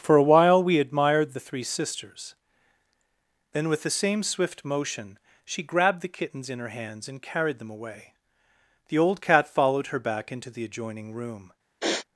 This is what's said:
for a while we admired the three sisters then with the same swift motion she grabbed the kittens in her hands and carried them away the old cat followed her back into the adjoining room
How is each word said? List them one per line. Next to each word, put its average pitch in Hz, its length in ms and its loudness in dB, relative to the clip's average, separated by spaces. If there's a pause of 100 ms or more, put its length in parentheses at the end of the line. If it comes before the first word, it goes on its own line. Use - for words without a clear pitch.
for 156 140 6
a 143 80 8
while 170 400 8
we 175 160 4
admired 143 540 2
the 131 140 -10
three 131 140 -8
sisters - 720 -8 (1160)
then 151 180 -2
with 156 140 0
the 156 80 -2
same 208 320 -2
swift - 420 -4
motion 143 540 -6 (260)
she - 160 -8
grabbed 175 400 2
the 180 140 -10
kittens 135 340 -8
in 127 80 -8
her 120 120 -10
hands 110 380 -12
and 135 140 -14
carried 156 380 -4
them 110 100 -14
away 107 460 -16 (720)
the 151 100 -2
old 175 240 2
cat 156 260 4
followed 139 460 0
her 143 60 -4
back 110 320 -6
into 123 180 -12
the 117 140 -10
adjoining 110 500 -12
room 113 400 -14 (640)